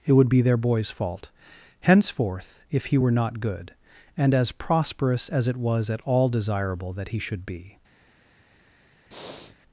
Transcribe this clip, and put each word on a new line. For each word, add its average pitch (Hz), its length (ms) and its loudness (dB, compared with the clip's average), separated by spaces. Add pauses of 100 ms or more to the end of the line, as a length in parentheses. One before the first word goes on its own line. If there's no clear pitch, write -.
It 143 80 4
would 131 160 6
be 127 120 4
their 123 160 2
boy's 117 340 -2
fault 90 380 -8 (520)
henceforth 127 760 2 (120)
if - 160 -2
he 143 120 2
were 127 140 4
not 117 280 0
good, 95 320 -6 (440)
and 135 180 2
as 127 180 2
prosperous 139 800 -2
as 127 180 0
it 123 120 -2
was 117 320 -2
at 110 160 -4
all 127 240 2
desirable 98 640 -4
that 98 160 -10
he 113 80 -4
should 98 260 -8
be. 90 340 -14 (1900)